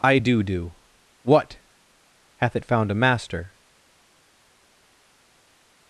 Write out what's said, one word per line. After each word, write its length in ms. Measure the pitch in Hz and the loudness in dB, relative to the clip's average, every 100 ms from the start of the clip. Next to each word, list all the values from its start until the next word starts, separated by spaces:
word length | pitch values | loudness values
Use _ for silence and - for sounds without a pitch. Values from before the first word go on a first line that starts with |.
I 140 | 131 135 | 2 2
do 260 | 120 120 | 2 0
do. 340 | 98 90 85 - _ _ _ _ | 0 -4 -8 -16 _ _ _ _
What! 340 | 117 147 - - _ _ _ _ _ _ _ _ | 2 2 2 -18 _ _ _ _ _ _ _ _
hath 200 | 123 | -4
it 100 | - | -4
found 240 | - 120 107 | -2 -2 0
a 60 | |
master? 600 | 101 127 120 - 85 87 _ _ _ _ _ _ _ _ _ _ _ _ _ _ _ _ _ _ _ _ _ _ _ | 0 0 0 -4 -12 -12 _ _ _ _ _ _ _ _ _ _ _ _ _ _ _ _ _ _ _ _ _ _ _